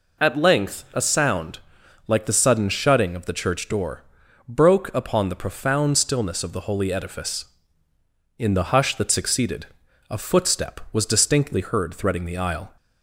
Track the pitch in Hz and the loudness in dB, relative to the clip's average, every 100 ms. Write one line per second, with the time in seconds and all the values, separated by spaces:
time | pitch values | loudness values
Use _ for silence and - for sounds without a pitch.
0 | _ _ 151 139 175 139 98 - - 127 | _ _ 0 4 4 4 2 -8 -8 -4
1 | - - 143 92 80 - - _ - - | 0 2 2 0 -4 -12 -20 _ -20 -20
2 | - 110 - 107 135 113 101 - 143 135 | 0 0 2 2 4 4 2 0 2 4
3 | 92 90 - 85 101 87 - 107 82 62 | 2 -4 -8 -4 -4 -4 -4 -4 -4 -8
4 | - _ _ _ - 117 160 190 - 131 | -18 _ _ _ -8 4 6 6 0 -4
5 | - 113 95 90 95 - 135 143 147 143 | 0 0 0 -2 -8 -4 -2 0 0 -2
6 | - - 98 - 92 87 - 101 95 92 | -2 -2 -2 -6 -6 -6 -4 -2 -2 -2
7 | 90 - - - - _ _ _ _ _ | -6 -10 -8 -8 -12 _ _ _ _ _
8 | _ _ _ _ 110 92 87 131 139 - | _ _ _ _ 0 0 2 2 2 -2
9 | 117 - - - 120 76 - _ _ _ | 0 0 0 -2 -2 -4 -12 _ _ _
10 | _ - - 180 175 - - - - 110 | _ -10 2 2 2 -2 -4 -8 -4 -2
11 | 104 107 - 147 139 95 92 110 87 - | 0 2 4 2 2 -2 -2 -2 -4 -2
12 | 101 90 87 87 90 82 95 _ _ _ | -2 -2 -6 -4 -4 -4 -10 _ _ _